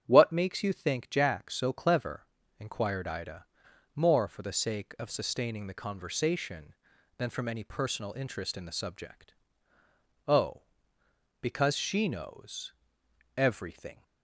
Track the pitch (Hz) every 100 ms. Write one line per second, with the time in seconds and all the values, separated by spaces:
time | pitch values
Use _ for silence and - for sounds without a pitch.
0 | - 127 156 165 180 - 196 - 147 127
1 | - 139 143 101 - - 131 - - 165
2 | 76 71 _ _ _ _ 107 - 107 95
3 | 85 82 85 82 - _ - - _ -
4 | 170 143 101 - 98 - 117 107 - -
5 | 120 - - - 120 110 98 92 104 98
6 | 87 - 156 175 - 85 76 - _ _
7 | _ - 120 - 120 113 104 - 131 -
8 | 101 113 135 - 92 - 85 - 98 92
9 | 82 - - _ _ _ _ _ _ _
10 | _ _ - 147 82 - _ _ _ _
11 | _ _ _ _ 123 - 143 147 - 196
12 | 214 95 - - - - - _ _ _
13 | _ _ _ - 135 107 87 - - -
14 | _ _